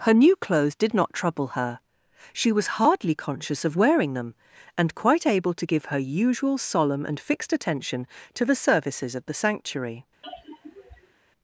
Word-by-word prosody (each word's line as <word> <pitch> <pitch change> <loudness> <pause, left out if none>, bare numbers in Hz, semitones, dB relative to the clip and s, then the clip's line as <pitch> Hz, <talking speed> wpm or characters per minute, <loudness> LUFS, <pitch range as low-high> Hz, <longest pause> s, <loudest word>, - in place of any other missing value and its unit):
Her 225 -1 +5
new 305 +11 +8
clothes 150 - 0
did 220 +8 -1
not 180 -5 +1
trouble 160 -6 -3
her; 125 -1 -5 0.5
she 235 - +2
was 210 0 0
hardly 230 - +4
conscious 145 -1 -5
of 165 -2 -2
wearing 205 - +3
them, 120 -2 -7 0.4
and 170 -2 0
quite 300 +8 +3
able 185 -6 +1
to 170 - -6
give 155 -2 -2
her 140 - 0
usual 235 - 0
solemn 145 - +1
and 150 -1 -6
fixed 295 +3 -3
attention 135 - -3 0.3
to 240 - -1
the 280 - +3
services 135 - +1
of 125 - -9
the 155 - -7
sanctuary. 135 - -3
165 Hz, 165 wpm, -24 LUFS, 140-225 Hz, 0.5 s, new